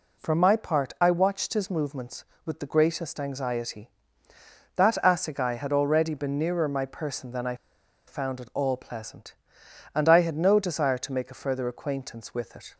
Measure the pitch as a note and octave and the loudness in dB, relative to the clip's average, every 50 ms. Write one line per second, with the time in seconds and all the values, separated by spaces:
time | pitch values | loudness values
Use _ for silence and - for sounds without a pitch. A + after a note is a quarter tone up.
0 | _ _ _ _ - - D#3 E3 F3+ F#3+ G#3+ A3 - - E3 C#3+ C3+ - - _ | _ _ _ _ -4 -2 2 4 4 4 4 2 0 0 0 0 0 -2 0 _
1 | F3 F3+ F3 E3+ F#3 G3 G3 - - - - A3 F#3+ - F#3 D#3+ D3 C3+ - C#3 | 4 4 4 4 2 2 2 -2 -8 -2 -2 -4 -2 0 -2 -2 -2 -2 -4 -8
2 | B2 B2 - - - _ _ _ _ E3 D3+ _ C#3+ C#3 - D#3 D#3 E3+ E3+ - | -10 -10 -12 -16 -18 _ _ _ _ -8 -6 _ -8 0 4 4 4 4 2 -4
3 | E3+ - - - C#3+ C#3 C3+ C3+ C3+ B2 B2 A#2+ A#2 - - G#2+ A2 _ _ _ | -8 -8 -6 -6 -6 -6 -4 -4 -4 -2 -2 -2 -4 -6 -10 -12 -16 _ _ _
4 | _ _ _ _ _ _ - - - - - _ _ _ _ - F#3 A3 A3 - | _ _ _ _ _ _ -20 -20 -20 -20 -20 _ _ _ _ 2 2 4 4 4
5 | - F#3 F3+ E3 - - C#3+ - C3 B2 A#2+ A#2 C#3+ C#3 C#3+ C#3+ D3 C#3+ D3+ D#3 | 4 4 4 4 -2 -6 -4 -2 -2 -2 -2 -4 -2 0 2 2 2 4 4 2
6 | D#3+ D#3+ D#3 - C#3+ C#3 C#3 C#3+ D#3 E3+ F3+ F3 D#3+ C#3+ C#3 C#3 C3+ C3+ - - | 2 2 -2 -4 -2 -2 -2 0 0 0 0 0 0 0 0 -2 -4 -4 -6 -6
7 | D#3+ D3 - - - B2 A#2+ B2 B2 B2 B2 - _ _ _ _ _ _ _ _ | -6 -6 -6 -8 -10 -8 -6 -4 -4 -4 -6 -6 _ _ _ _ _ _ _ _
8 | _ _ - - C3+ C3 C3 B2 B2 - _ C3 C#3 C3+ B2+ B2+ - - B2 A2+ | _ _ -8 -6 -4 -4 -4 -6 -10 -8 _ -2 0 0 -2 -4 -6 -10 -10 -10
9 | G#2+ - - G#2+ - - _ _ _ _ _ _ - - - - - - _ D3+ | -10 -12 -16 -16 -20 -20 _ _ _ _ _ _ -20 -20 -20 -20 -20 -6 _ 0
10 | D3 D#3+ E3 F3+ E3+ E3 D3 D3+ E3+ F#3+ G#3 G#3 G3+ F3+ D#3+ - D3+ C#3 B2+ B2 | 6 6 6 6 6 2 -2 2 2 4 4 4 2 -2 -2 0 0 0 0 -2
11 | - - C3+ C3 B2 - B2+ - - C#3 C3 B2+ B2+ B2 A#2+ - - D3 C#3 C3+ | -4 -4 -4 -4 -4 -6 -12 -8 -4 -4 -2 -2 -4 -6 -6 -6 -6 -6 -6 -4
12 | B2+ - - A#2 A2 - _ A#2+ A2+ - - B2 - - - | -8 -10 -14 -14 -14 -8 _ -6 -6 -6 -14 -18 -18 -18 -20